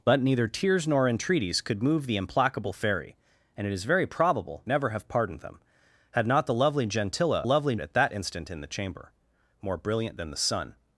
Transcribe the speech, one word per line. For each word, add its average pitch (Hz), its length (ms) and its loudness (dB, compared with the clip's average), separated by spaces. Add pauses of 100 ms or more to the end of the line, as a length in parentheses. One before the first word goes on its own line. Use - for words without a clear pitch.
But 127 180 4
neither 123 260 4
tears 185 400 0
nor 135 200 4
entreaties 117 540 0
could 104 220 -2
move 147 220 2
the 117 120 0
implacable 101 560 0
fairy; 98 440 -2 (380)
and 101 120 -4
it 101 60 -2
is 92 100 -4
very 160 240 2
probable 127 600 0
never 135 220 0
have 107 180 -6
pardoned 95 320 -2
them, - 200 -14 (520)
had 113 140 2
not 139 200 4
the 127 80 0
lovely 139 320 2
Gentilla 104 580 0
lovely 139 360 2
at 76 140 -10
that 127 180 2
instant 90 380 -8
in 80 120 -8
the 73 60 -12
chamber, - 440 -8 (500)
more 95 160 -2
brilliant 110 400 -2
than 82 140 -6
the 71 40 -10
sun. 80 400 -4 (220)